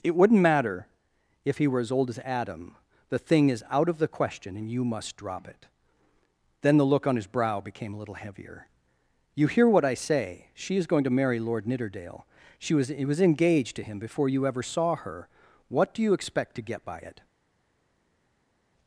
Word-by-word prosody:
"It 175 - 0
wouldn't 200 +5 +7
matter 145 - +3 0.6
if 140 - -2
he 150 - +2
were 130 -2 +1
as 120 -1 -4
old 130 -1 +1
as 115 - -8
Adam. 115 -10 -7 0.3
The - - -2
thing 150 -4 +4
is 115 -5 -3
out 150 +5 +2
of 170 -2 -2
the 155 - +2
question, 100 -8 -5
and 110 +2 -9
you 125 +1 -2
must 110 -4 -6
drop 95 -3 -10
it." - - -22 0.9
Then 145 +1 +5
the 145 - +6
look 140 0 +2
on 135 - +2
his 110 -5 -4
brow 110 -2 -2
became 105 +1 -12
a - - -11
little 105 -1 -13
heavier. 100 -2 -16 0.7
"You 150 +1 +3
hear 235 +9 +5
what 185 -9 +6
I 130 -3 +1
say. 115 - -3
She 190 0 -5
is 180 -4 0
going 150 -5 +2
to 135 - -1
marry 125 -2 +1
Lord 115 -1 -4
Nidderdale. 115 -8 -7 0.3
She 165 - -1
was 140 -1 +1
it 140 -2 -5
was 145 +6 -1
engaged 165 - +3
to - - -8
him 105 -2 -11
before 135 +6 -2
you 135 0 0
ever 130 -2 -2
saw 170 +2 -1
her. - - -13 0.4
What 170 +10 +1
do 225 - -3
you 210 -3 +3
expect 175 - -3
to - - -8
get - - -10
by - - -11
it?" - - -18
135 Hz, 205 wpm, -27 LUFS, 110-155 Hz, 0.9 s, wouldn't